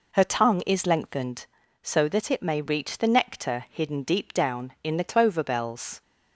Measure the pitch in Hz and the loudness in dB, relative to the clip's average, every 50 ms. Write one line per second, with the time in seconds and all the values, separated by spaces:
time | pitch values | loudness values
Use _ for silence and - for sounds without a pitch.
0 | _ _ _ 196 190 - - - 214 240 202 175 - - 196 185 - 180 165 160 | _ _ _ 2 2 4 4 4 4 4 4 2 2 0 0 0 2 2 2 2
1 | - _ - 139 127 123 123 - - _ _ _ _ _ _ _ _ - - 160 | 0 _ -4 -4 -4 -4 -6 -10 -14 _ _ _ _ _ _ _ _ -2 2 2
2 | 151 151 170 214 - - 285 - - 175 156 151 147 143 151 151 - - - - | 2 2 0 -2 0 -2 -4 -2 -2 -2 -2 -2 -2 -2 -4 -4 -4 -8 -4 -2
3 | - 226 226 254 - - - - - 135 120 120 123 _ _ - 160 147 147 143 | 0 4 4 2 2 0 -10 -8 -4 -4 -4 -4 -6 _ _ -6 -4 -2 -4 -6
4 | 131 - 170 208 - _ - 180 156 131 123 123 123 131 - _ - 160 156 165 | -2 0 -2 -2 -2 _ 0 0 0 0 -2 -6 -10 -12 -14 _ -6 -4 -4 -4
5 | 175 - - 226 233 220 170 165 143 - 127 120 117 117 117 120 - - - - | -4 0 2 4 4 4 2 -2 -2 -2 -2 -2 -2 -4 -8 -10 -12 -12 -14 -16
6 | _ _ _ _ _ _ _ | _ _ _ _ _ _ _